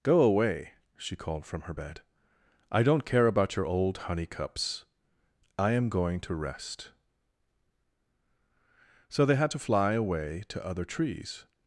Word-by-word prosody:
"Go 165 +4 +7
away," 105 -2 +3 0.2
she - - -7
called 80 -2 -7
from - - -9
her - - -7
bed; - - -11 0.7
"I 110 - +5
don't 145 +1 +4
care 120 -2 +5
about 100 -3 +2
your 95 - 0
old 95 +1 -1
honey 85 -1 -3
cups; - - -4 0.7
I 100 +3 +3
am 120 -1 +2
going 90 -3 -1
to 90 - -6
rest." 75 -4 -8 2.2
So 145 - +4
they 145 0 +5
had 150 +2 +2
to 150 -3 -6
fly 100 -2 +3
away 85 -5 -2
to - - -8
other 90 -1 -5
trees. 160 -2 -5
100 Hz, 150 wpm, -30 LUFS, 90-120 Hz, 2.2 s, Go